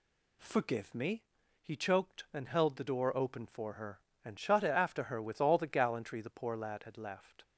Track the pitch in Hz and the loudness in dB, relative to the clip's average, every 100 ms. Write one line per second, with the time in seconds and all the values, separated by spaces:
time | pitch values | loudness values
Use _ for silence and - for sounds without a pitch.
0 | _ _ _ _ - 220 - 113 95 117 | _ _ _ _ -2 -2 0 -4 -4 -4
1 | 147 220 _ _ _ _ - 151 - 185 | -4 -4 _ _ _ _ -8 -4 4 4
2 | 185 - - 151 127 165 156 135 131 127 | 2 -14 -10 -8 -2 4 4 2 -2 2
3 | 127 131 131 127 110 - 107 104 107 98 | 2 2 -2 -4 -10 -6 -6 -6 -10 -10
4 | _ _ 117 101 - 208 190 143 180 - | _ _ -14 -8 4 4 4 2 0 -2
5 | 123 117 110 107 143 165 160 143 123 117 | -4 -4 -4 2 6 6 4 2 2 0
6 | 117 117 104 - 120 113 107 104 113 107 | -6 -8 -8 -6 -4 -4 -4 -8 -12 -10
7 | 107 95 - - - | -10 -10 -16 -20 -20